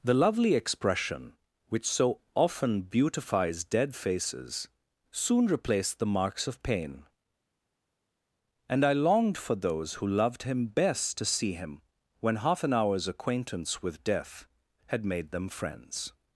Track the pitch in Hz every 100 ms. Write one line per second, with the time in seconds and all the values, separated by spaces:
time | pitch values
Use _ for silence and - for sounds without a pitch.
0 | 123 127 185 220 233 135 - - 101 90
1 | - 67 60 _ _ _ _ 113 - -
2 | 127 - _ - 170 - 127 101 92 117
3 | 151 156 - 98 87 85 - 107 143 -
4 | - 92 - 64 62 - - _ _ _
5 | _ - - 240 233 160 - 101 92 -
6 | 107 98 95 - - 127 - 101 76 69
7 | 69 _ _ _ _ _ _ _ _ _
8 | _ _ _ _ _ _ - 135 143 143
9 | 156 214 226 - - 107 92 80 80 -
10 | 101 101 117 120 127 127 117 139 185 170
11 | - - 110 - 107 85 82 71 _ _
12 | _ _ 113 110 139 175 151 120 107 98
13 | 92 - - 123 120 92 80 - 90 78
14 | - 95 - - - _ _ _ - 120
15 | 104 87 78 90 95 - 87 71 60 -
16 | - _ _